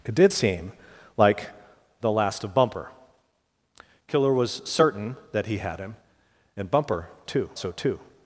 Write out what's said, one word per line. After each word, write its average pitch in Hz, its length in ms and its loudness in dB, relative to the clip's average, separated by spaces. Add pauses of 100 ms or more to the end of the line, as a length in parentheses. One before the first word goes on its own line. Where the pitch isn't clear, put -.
It 110 100 -6
did 190 180 6
seem 95 400 -2 (460)
like 104 320 4 (520)
the 113 100 0
last 107 340 0
of 98 100 -10
Bumper. 117 360 0 (1160)
Killer 135 260 2
was 123 320 0
certain 123 520 0 (160)
that 104 140 -2
he 107 100 -4
had 87 220 -8
him, 101 180 -14 (600)
and 98 140 -6
Bumper 110 380 0 (140)
too 110 360 -2
so 90 140 -8
too. 104 260 -4 (260)